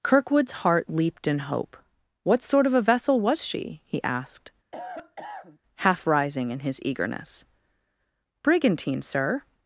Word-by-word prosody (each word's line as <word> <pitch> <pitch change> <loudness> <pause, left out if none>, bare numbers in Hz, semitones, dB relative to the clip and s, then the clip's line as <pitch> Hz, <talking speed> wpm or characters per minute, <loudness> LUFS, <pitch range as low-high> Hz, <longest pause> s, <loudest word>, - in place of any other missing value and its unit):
Kirkwood's 275 +1 +4
heart 170 -2 +1
leaped 160 -1 -2
in 145 -1 +1
hope. 140 0 -6 0.5
"What 235 +6 +3
sort 275 0 +4
of 275 - +2
a 255 - +5
vessel 245 +3 +3
was 250 +10 +1
she?" - - -6
he - - -6
asked, - - -6 1.3
half 185 -3 +2
rising 140 -5 +1
in 130 - -7
his 135 -2 -5
eagerness. 135 - -5 1.0
"Brigantine, 260 - +2
sir." 140 - -2
185 Hz, 130 wpm, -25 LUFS, -, 1.3 s, a